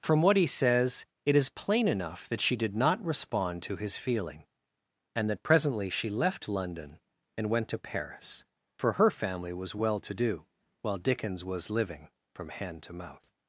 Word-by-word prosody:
From 155 -1 +4
what 195 +4 +7
he 180 -3 +5
says 125 -2 +4 0.2
it 145 0 +4
is 140 -2 +6
plain 215 +2 +1
enough 90 - -3
that 115 - -2
she 125 - +4
did 110 -3 -2
not 155 - +3
respond 105 - 0
to 100 - -2
his 105 0 0
feeling, 85 - -3 0.7
and 110 -2 0
that 105 - -3
presently 140 -11 +4
she 110 +5 -1
left 125 - -1
London 85 -7 -5 0.4
and 110 -1 -2
went 115 0 +1
to - - -2
Paris, - - -5 0.3
for - - +1
her - - +6
family 90 -2 -5
was 95 +3 -6
well 110 -1 0
to - - -5
do, 120 -3 -1 0.4
while 100 -2 -2
Dickens 95 -3 -2
was 90 -1 -3
living 90 -9 -3 0.2
from - - -11
hand 85 -6 -9
to 85 - -7
mouth. 85 -6 -13
105 Hz, 180 wpm, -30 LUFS, 90-125 Hz, 0.7 s, what